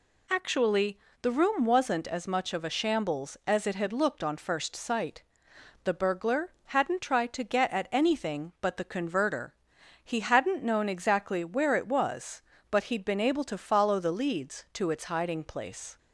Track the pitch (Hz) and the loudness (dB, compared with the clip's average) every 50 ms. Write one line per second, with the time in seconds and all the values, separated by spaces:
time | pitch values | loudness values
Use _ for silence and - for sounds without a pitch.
0 | _ _ _ _ _ - 381 370 - - - 285 240 220 208 196 202 208 202 _ | _ _ _ _ _ -4 -4 -4 -2 -2 2 2 4 4 4 4 2 2 -2 _
1 | _ _ _ _ - 247 240 277 339 403 440 381 240 220 233 254 254 - 190 165 | _ _ _ _ -2 0 2 4 4 4 4 2 4 6 6 6 6 4 -2 -2
2 | 165 - 165 175 - 196 190 185 185 - - 170 160 160 - - - 220 220 220 | -2 -4 -6 -6 -4 -2 -2 -2 -2 -2 -6 -4 -4 -4 -4 -2 0 0 0 0
3 | 214 185 156 135 135 143 - - _ - 208 214 - 208 185 190 208 190 214 254 | 0 0 -2 -2 -4 -10 -14 -8 _ 0 0 2 2 -2 -2 -2 -2 -2 0 0
4 | 311 285 - - 170 151 151 147 - - 175 156 - - - - - - 233 226 | 0 0 0 -2 -4 -4 -4 -4 -4 -4 -2 -2 -2 -8 -8 -10 -4 -4 -2 -2
5 | 185 143 - - _ _ _ _ _ _ - - - - _ _ _ 185 175 - | -2 -4 -8 -14 _ _ _ _ _ _ -20 -20 -20 -20 _ _ _ -4 -2 2
6 | 190 185 185 180 - 226 240 294 339 - _ _ _ - - 269 277 - 349 370 | 0 0 0 0 0 0 0 0 -2 -6 _ _ _ 0 2 2 2 2 0 -4
7 | - - 269 240 233 240 - - 240 - - 247 262 - - 196 190 - - 262 | 0 0 0 0 0 0 -4 -8 -6 -2 2 2 2 2 0 -4 -4 0 0 2
8 | 311 349 320 254 - 160 147 147 151 170 _ _ - 185 180 - 180 _ - 190 | 4 4 2 0 -2 -6 -6 -6 -8 -10 _ _ -4 -4 -2 -4 -8 _ -4 -4
9 | 170 165 170 190 202 208 156 123 123 - _ _ _ _ _ _ - - - _ | -4 0 0 0 0 2 -2 -4 -8 -10 _ _ _ _ _ _ -20 -20 -20 _
10 | _ - 247 226 196 208 240 254 262 370 392 294 - 233 220 214 208 202 190 175 | _ -4 -4 -4 2 6 4 6 6 4 -2 0 0 0 0 0 0 -2 -4 -2
11 | - 220 202 202 202 - 202 175 170 165 180 262 302 294 247 185 - 190 269 277 | 2 2 2 2 0 -2 -4 -4 -4 -2 -2 0 2 2 2 0 0 0 0 0
12 | 196 117 - - - - - - _ _ - - _ _ - 202 - - 240 214 | 0 0 -2 -6 -10 -14 -16 -16 _ _ -20 -20 _ _ 0 0 0 0 -6 -4
13 | 190 - 202 202 214 254 269 285 277 - 208 185 - - 214 208 208 208 202 196 | -2 -2 -2 0 0 0 0 0 -4 -6 -6 -10 -2 2 4 4 4 4 2 2
14 | 175 165 165 208 269 285 240 156 131 139 - - - _ _ - 202 165 156 151 | 0 -2 -2 0 -2 -2 -2 -2 -6 -8 -14 -18 -18 _ _ -2 -2 -2 -2 -4
15 | - - 175 165 175 175 165 160 151 - - 139 107 92 - - - - - _ | -4 -4 -2 -2 -2 -2 -4 -6 -8 -8 -8 -8 -8 -8 -12 -12 -14 -16 -18 _
16 | _ _ | _ _